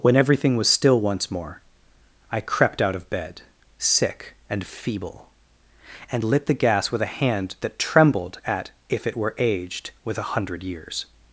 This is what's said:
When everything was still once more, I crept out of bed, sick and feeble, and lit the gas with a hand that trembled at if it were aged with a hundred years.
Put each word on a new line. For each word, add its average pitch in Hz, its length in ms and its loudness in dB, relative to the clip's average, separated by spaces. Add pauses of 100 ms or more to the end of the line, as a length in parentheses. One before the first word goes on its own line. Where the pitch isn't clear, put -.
When 123 140 6
everything 135 420 4
was 107 100 0
still 131 320 4
once 101 300 -2
more, 87 320 -8 (680)
I 113 100 -2
crept - 400 0
out 95 140 2
of 90 160 -10
bed, 87 320 -8 (340)
sick - 580 -2 (140)
and 101 160 -2
feeble, - 640 -8 (840)
and 117 140 -2
lit 127 220 2
the 151 80 2
gas 107 360 2
with 110 120 -2
a 107 40 0
hand 101 540 -2
that - 180 -8
trembled 117 680 4
at 101 260 -4 (160)
if - 180 -4
it 110 120 -4
were 110 200 -2
aged 95 540 -2 (140)
with 110 120 -4
a 107 60 -6
hundred 92 400 -4
years. - 440 -8 (260)